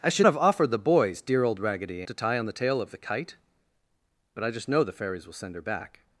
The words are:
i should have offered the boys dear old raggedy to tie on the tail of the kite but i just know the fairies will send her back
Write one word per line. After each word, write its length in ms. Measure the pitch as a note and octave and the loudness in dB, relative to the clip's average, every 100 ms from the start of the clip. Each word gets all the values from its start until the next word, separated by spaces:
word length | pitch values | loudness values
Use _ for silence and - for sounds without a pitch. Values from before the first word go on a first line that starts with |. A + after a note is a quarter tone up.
i 60 | D#3 | 0
should 180 | - | 6
have 120 | G#3 D3+ | 4 6
offered 340 | F3+ G3 D3 | 2 4 0
the 80 | A2+ | 2
boys 420 | G#2 B2+ G#2 E2+ | 4 4 4 -2
dear 240 | - C3 | -2 2
old 160 | A#2+ G2 | 2 0
raggedy 420 | G#2+ F#2+ F#2 F2+ F2+ | -4 -4 -6 -8 -10
to 80 | |
tie 240 | A2+ A2 A#2+ | -6 -2 -2
on 80 | A2 | -4
the 60 | |
tail 280 | - B2+ C3+ | -2 -2 0
of 100 | G#2 | -4
the 80 | - | -10
kite 380 | - G#2+ E3+ - _ _ _ _ _ _ _ _ _ | -8 -8 -8 -18 _ _ _ _ _ _ _ _ _
but 80 | - | -6
i 80 | A2 | -6
just 180 | A2+ A#2+ | -6 0
know 140 | C#3+ | 2
the 100 | A2 | 2
fairies 340 | - G2 F#2 D#2+ | -2 -6 -6 -10
will 60 | |
send 220 | - F#2+ | -12 -10
her 80 | E2+ | -10
back 380 | E2 G2 - _ _ _ | -6 -8 -8 _ _ _